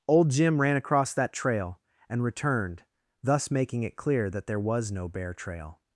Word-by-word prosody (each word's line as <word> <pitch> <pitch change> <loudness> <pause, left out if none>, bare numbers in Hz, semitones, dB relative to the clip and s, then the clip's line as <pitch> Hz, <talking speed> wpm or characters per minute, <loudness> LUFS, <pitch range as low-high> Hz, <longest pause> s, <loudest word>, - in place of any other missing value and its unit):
Old 160 +2 +7
Jim 155 +2 +4
ran 140 0 +4
across 140 0 +2
that 130 -2 0
trail 95 -8 -2 0.3
and 120 +1 -2
returned, 120 -8 -1 0.4
thus 145 +2 +1
making 130 -3 0
it 110 - -6
clear 125 -9 0
that 100 0 -8
there 105 -2 -2
was 110 +1 -1
no 90 -3 -6
bear 90 +1 -7
trail. 80 -4 -11
120 Hz, 180 wpm, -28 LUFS, 95-140 Hz, 0.4 s, Old